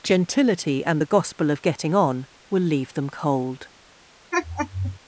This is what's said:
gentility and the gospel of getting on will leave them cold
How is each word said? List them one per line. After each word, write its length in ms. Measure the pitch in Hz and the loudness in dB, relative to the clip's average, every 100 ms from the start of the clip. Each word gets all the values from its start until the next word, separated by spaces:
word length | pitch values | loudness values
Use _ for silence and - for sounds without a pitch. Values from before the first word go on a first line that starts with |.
gentility 800 | - 185 175 - 254 185 156 139 | 2 2 2 2 2 2 0 0
and 180 | 151 156 | 0 0
the 80 | 151 | 4
gospel 440 | 202 - - 156 | 2 2 0 0
of 100 | 147 | 2
getting 320 | 180 - 160 | 0 -2 0
on 360 | 190 156 127 131 - - | 2 2 0 -8 -20 -4
will 120 | 190 | 0
leave 300 | 175 147 127 | 2 0 -2
them 180 | - 139 | -4 -6
cold 600 | - 151 135 127 127 - - - - - - - 349 - - 294 - - - | -4 -2 0 -2 -8 -14 -20 -20 -20 -20 -20 -4 -4 -4 -8 -6 -4 -6 -6